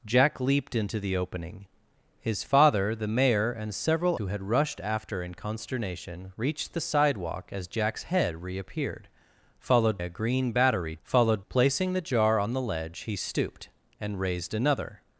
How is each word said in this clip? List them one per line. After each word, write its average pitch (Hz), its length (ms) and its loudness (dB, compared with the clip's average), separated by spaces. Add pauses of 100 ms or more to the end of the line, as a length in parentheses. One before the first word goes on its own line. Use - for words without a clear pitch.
Jack 123 340 4
leaped 135 360 0
into 107 240 0
the 95 160 0
opening. 90 500 -4 (540)
His 113 240 -2
father, 113 520 4
the 107 120 -4
mayor, 113 440 2
and 107 220 -6
several 165 440 0
who 101 100 -2
had 98 220 -4
rushed 135 320 0
after 101 420 -4
in 87 120 -8
consternation 92 1000 -6
reached 131 360 -4
the 165 80 -2
sidewalk 104 720 0
as 95 160 -6
Jack's 110 380 -2
head 95 380 0
reappeared, 95 680 -6 (500)
followed 113 400 4
a 90 120 -4
green 123 440 0
battery 104 480 2
followed. 113 460 4
Placing 139 460 2
the 185 60 0
jar 110 380 2
on 104 140 0
the 131 80 -2
ledge, 85 400 -4
he 104 160 -4
stooped, - 540 -4 (300)
and 104 200 -4
raised 92 340 -2
another. 110 460 0 (180)